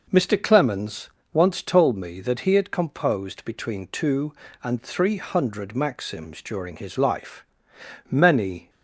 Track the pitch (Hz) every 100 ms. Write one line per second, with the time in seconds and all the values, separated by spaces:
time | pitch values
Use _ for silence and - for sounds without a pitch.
0 | _ 185 - 170 - 214 131 98 104 -
1 | - _ _ 156 185 - - 180 156 101
2 | 87 90 107 123 190 196 190 - 165 -
3 | 139 101 98 - - 110 - 101 92 -
4 | 151 135 151 - - - 123 120 - -
5 | 190 208 - 185 127 101 98 113 147 -
6 | - 80 80 78 - 104 90 82 95 -
7 | 135 90 - - _ _ _ - - -
8 | _ 131 175 139 95 87 - _